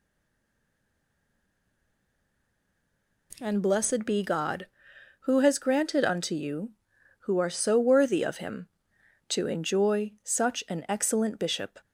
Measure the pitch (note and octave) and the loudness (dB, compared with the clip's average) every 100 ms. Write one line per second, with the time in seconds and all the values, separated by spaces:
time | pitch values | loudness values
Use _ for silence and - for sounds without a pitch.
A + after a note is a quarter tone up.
0 | _ _ _ _ _ _ _ _ _ _ | _ _ _ _ _ _ _ _ _ _
1 | _ _ _ _ _ _ _ _ _ _ | _ _ _ _ _ _ _ _ _ _
2 | _ _ _ _ _ _ _ _ _ _ | _ _ _ _ _ _ _ _ _ _
3 | _ _ _ - A3+ G#3 F#3+ G3 G#3 A#3+ | _ _ _ -10 -4 0 2 2 2 -2
4 | A3 G#3 F#3 E3 D#3 E3 - _ - - | 0 -2 0 -2 -2 -4 -10 _ -20 -20
5 | - _ - C4 C#4 C#4 C4 C4+ D#4 D4 | -20 _ 2 4 4 4 0 0 2 0
6 | - F3 - D#3+ D3 D3 A3+ _ _ _ | 0 0 -4 -6 -4 -6 -8 _ _ _
7 | _ _ - F#3 F3 F3 - A3+ A#3+ C4+ | _ _ -2 0 0 -2 2 2 6 6
8 | C4+ F3 - - - - - _ _ _ | 4 2 -2 -4 -10 -10 -14 _ _ _
9 | _ _ _ - - E3+ D#3+ F#3+ G#3 G#3 | _ _ _ -4 -2 -4 -2 2 2 2
10 | G#3 G#3 - - A#3 A#3+ - F3 - G#3 | -4 -10 -6 -2 -2 -4 -8 -8 -4 -4
11 | - A3 A3 - E3 - G2 - _ | 0 0 0 -2 -4 -4 -6 -14 _